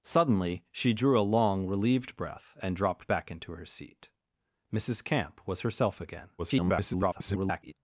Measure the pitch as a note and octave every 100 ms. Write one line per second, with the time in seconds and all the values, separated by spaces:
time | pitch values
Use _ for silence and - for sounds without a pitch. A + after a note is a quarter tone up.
0 | - E3 D#3+ G2+ F2+ F2 _ - B2 A2
1 | C3+ B2 G2+ A2+ A2 F#2+ F#2 G2 A2+ B2+
2 | B2+ - D#2+ - - - F#2+ F2+ F#2+ F2+
3 | - F#2 - E2 - E2 - - C2 _
4 | - _ _ _ _ _ _ A2 - A2+
5 | - D3 D#2+ - - F#2 A2+ - A2 -
6 | E2 E2 E2+ - E2+ C3+ F2 F#2 G#2 F2+
7 | F#2+ - - F#2+ F#2+ F2 - -